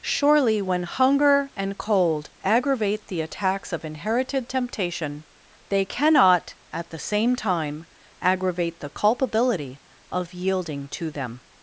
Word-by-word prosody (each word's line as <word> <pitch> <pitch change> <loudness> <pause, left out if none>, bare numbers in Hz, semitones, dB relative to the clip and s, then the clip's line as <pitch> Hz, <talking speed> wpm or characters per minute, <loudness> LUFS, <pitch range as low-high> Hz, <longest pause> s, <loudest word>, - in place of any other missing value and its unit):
Surely, 285 -8 +3
when 180 -2 -1
hunger 280 +6 +3
and 195 0 -4
cold 175 -8 +1
aggravate 215 -1 +1
the 175 -4 -3
attacks 190 +5 -2
of 165 -1 -4
inherited 235 - -2
temptation, 175 - -3 0.4
they 195 -1 +2
cannot 195 - +4 0.2
at 170 - -6
the 160 - -8
same 215 - +1
time 165 -8 -2 0.4
aggravate 180 -2 0
the 145 - -7
culpability 215 - 0 0.3
of 180 0 -3
yielding 180 -6 -3
to 160 +2 -5
them?" 130 -4 -7
190 Hz, 125 wpm, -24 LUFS, 165-235 Hz, 0.4 s, cannot